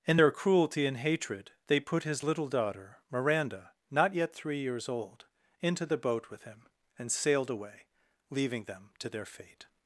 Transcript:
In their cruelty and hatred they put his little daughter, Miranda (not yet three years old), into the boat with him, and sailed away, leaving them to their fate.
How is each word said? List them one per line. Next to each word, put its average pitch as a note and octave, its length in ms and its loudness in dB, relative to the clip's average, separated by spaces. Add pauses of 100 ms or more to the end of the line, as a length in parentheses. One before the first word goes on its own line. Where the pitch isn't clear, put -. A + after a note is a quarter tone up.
In E3 100 4
their D#3 160 8
cruelty D#3+ 560 4
and C3 120 -2
hatred B2 520 -4 (160)
they C#3+ 140 4
put D#3+ 240 -2
his D3 200 -4
little D3+ 240 -2
daughter, G#2 520 -2 (120)
Miranda B2+ 600 -2 (180)
(not E3 240 2
yet E3+ 220 -2
three D3 260 -6
years B2 260 -4
old), A#2 380 -8 (360)
into F3 260 0
the D3 100 2
boat A#2 320 -2
with - 140 -16
him, A2+ 240 -20 (320)
and A#2+ 120 -8
sailed C#3 380 0
away, G#2 380 -10 (420)
leaving B2 360 -2
them F#2+ 340 -14
to - 100 -8
their G#2+ 160 -6
fate. - 420 -18 (180)